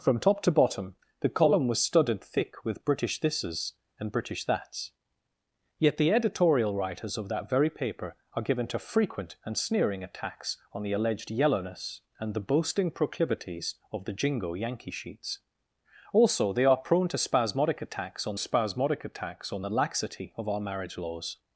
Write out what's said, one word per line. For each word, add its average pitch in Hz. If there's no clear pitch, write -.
From 120
top 202
to 175
bottom 120
the 127
column 170
was 117
studded 120
thick -
with 110
British -
thises -
and 107
British -
thats. -
Yet 151
the 156
editorial 156
writers 98
of 101
that 104
very 143
paper 107
are 123
given 120
to 110
frequent 214
and 113
sneering 110
attacks -
on 107
the 101
alleged 110
yellowness 110
and 110
the 104
boasting 165
proclivities 113
of 95
the 110
jingo 98
Yankee 117
sheets; -
also, 202
they 123
are 135
prone 180
to -
spasmodic 131
attacks -
on 104
spasmodic 123
attacks -
on 98
the 98
laxity 110
of 107
our 104
marriage 98
laws. 82